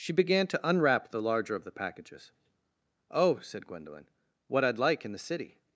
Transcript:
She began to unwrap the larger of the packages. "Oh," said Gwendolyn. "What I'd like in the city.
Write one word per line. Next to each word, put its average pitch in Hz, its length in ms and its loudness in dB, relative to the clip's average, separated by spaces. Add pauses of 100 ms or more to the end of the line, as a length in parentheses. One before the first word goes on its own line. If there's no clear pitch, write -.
She - 120 -6
began 185 340 4
to 180 200 -2
unwrap 151 440 4
the 113 100 -4
larger 110 320 0
of 95 100 -6
the - 140 -14
packages. - 540 -10 (800)
"Oh," 165 260 4
said - 300 -12
Gwendolyn. 76 420 -14 (380)
"What 131 180 2
I'd 117 140 0
like 143 260 0
in 107 60 -8
the 101 80 -10
city. 156 400 -8 (160)